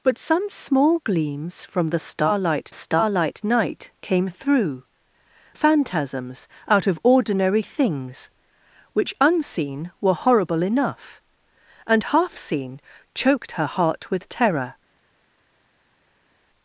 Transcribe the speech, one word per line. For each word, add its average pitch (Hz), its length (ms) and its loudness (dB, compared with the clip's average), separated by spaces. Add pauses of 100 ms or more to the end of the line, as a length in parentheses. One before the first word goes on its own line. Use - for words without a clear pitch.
But 254 140 2
some 359 320 0
small 302 560 2
gleams 156 580 -2
from 165 260 0
the 160 100 0
starlight 196 760 -2
starlight 190 720 -2
night 208 460 -2 (120)
came 185 260 0
through, 185 560 0 (680)
phantasms 143 960 0 (200)
out 202 200 4
of 170 160 0
ordinary 214 580 4
things, 143 680 -4 (600)
which 214 280 -2
unseen 170 800 -4
were 190 160 0
horrible 185 480 0
enough, 214 560 -4 (680)
and 220 180 2
half 339 340 0
seen 135 420 -6 (340)
choked - 380 0
her 156 140 -2
heart - 440 -2
with 185 200 -4
terror. 147 460 -2 (1900)